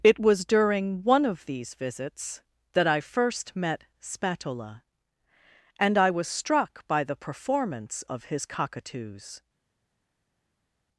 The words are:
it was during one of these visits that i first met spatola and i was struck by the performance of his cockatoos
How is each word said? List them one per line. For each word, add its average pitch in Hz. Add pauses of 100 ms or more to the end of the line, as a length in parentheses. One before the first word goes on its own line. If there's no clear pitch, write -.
it 214
was 208
during 196
one 269
of 196
these 127
visits - (320)
that 175
i 151
first -
met 170 (160)
spatola 123 (960)
and 202
i 190
was 175
struck -
by 151
the 135
performance 160
of 127
his -
cockatoos 117 (1600)